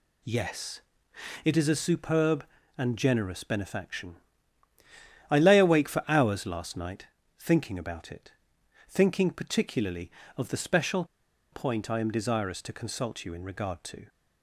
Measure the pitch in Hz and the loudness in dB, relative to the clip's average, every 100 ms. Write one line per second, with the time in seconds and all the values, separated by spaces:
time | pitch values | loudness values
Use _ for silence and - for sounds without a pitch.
0 | _ _ - 117 101 - - - _ _ | _ _ -6 -4 -4 -10 -14 -16 _ _
1 | _ - - - 160 156 151 147 - 165 | _ -18 -16 -4 0 2 2 0 0 -2
2 | - 160 156 156 - _ _ - 123 107 | 0 2 2 0 -4 _ _ -4 -4 0
3 | 135 120 95 90 - 107 95 104 85 - | 2 2 0 -8 -6 -4 -4 -8 -8 -12
4 | 92 85 _ _ _ _ _ _ _ - | -12 -18 _ _ _ _ _ _ _ -20
5 | - - _ 147 170 202 185 160 147 156 | -20 -20 _ 6 8 10 8 6 4 -4
6 | - 156 117 98 101 85 85 - 87 98 | 2 4 4 2 -4 -8 -8 -8 -8 -10
7 | - _ _ _ - 165 - 92 85 82 | -18 _ _ _ 2 2 2 -8 -6 -10
8 | - 82 - _ _ _ _ _ _ - | -12 -18 -20 _ _ _ _ _ _ 2
9 | 190 - 185 - - - 214 - 101 87 | 2 4 0 0 -4 -2 -2 -2 -4 -6
10 | 85 - - - 123 - - 175 - 185 | -10 -16 -16 -8 -6 -6 0 0 0 -4
11 | 170 _ _ _ _ - 139 113 104 113 | -6 _ _ _ _ -8 -4 -4 -2 -2
12 | 110 110 107 113 98 87 - - 113 - | -2 -2 -2 -2 -2 -8 -12 -10 -10 -6
13 | 120 - 92 85 92 95 101 87 - - | -6 -6 -10 -10 -10 -6 -6 -6 -12 -16
14 | - _ _ _ | -18 _ _ _